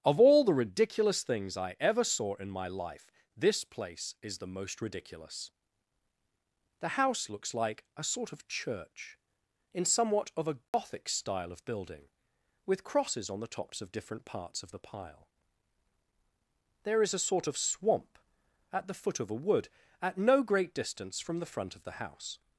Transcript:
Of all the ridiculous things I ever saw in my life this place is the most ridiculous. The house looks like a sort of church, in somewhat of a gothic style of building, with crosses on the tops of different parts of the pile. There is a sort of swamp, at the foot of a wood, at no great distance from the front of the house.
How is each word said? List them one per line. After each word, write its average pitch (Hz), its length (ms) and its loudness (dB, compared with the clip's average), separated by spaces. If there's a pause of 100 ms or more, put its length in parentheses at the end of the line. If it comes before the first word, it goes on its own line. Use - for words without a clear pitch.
Of 143 160 4
all 285 240 12
the 202 100 6
ridiculous 180 680 2
things 101 340 -2
I 92 240 -4
ever 214 240 4
saw 101 320 0
in 98 140 -10
my 92 180 -6
life 87 440 -8 (260)
this 175 260 2
place - 600 -10
is 101 160 -10
the 98 80 -8
most 92 340 -8
ridiculous. 87 720 -10 (1300)
The 165 80 -4
house 262 400 0
looks - 240 -8
like 113 300 -2 (120)
a 156 80 -8
sort - 300 -4
of - 140 -18
church, - 680 -8 (560)
in 180 120 -4
somewhat 214 500 2
of 160 120 -2
a 151 100 -2
gothic - 500 -4
style 90 440 -4
of 87 140 -14
building, 87 380 -6 (600)
with 190 180 0
crosses 262 460 -2
on 101 100 -6
the 113 80 -6
tops - 340 -8
of 98 100 -12
different - 340 -8
parts - 380 -10
of 95 80 -18
the 98 80 -14
pile. 85 480 -14 (1600)
There 220 180 4
is 202 100 2
a 190 60 -2
sort - 280 0
of 147 120 -2
swamp, - 600 0 (540)
at 190 160 -4
the 190 60 -8
foot - 260 -4
of 104 120 -2
a 107 40 -2
wood, 143 340 2 (320)
at 180 160 -4
no 254 260 6
great 196 320 2
distance 104 440 -6
from 170 200 -4
the - 100 -6
front 95 260 -6
of - 100 -20
the - 140 -12
house. - 400 -10 (200)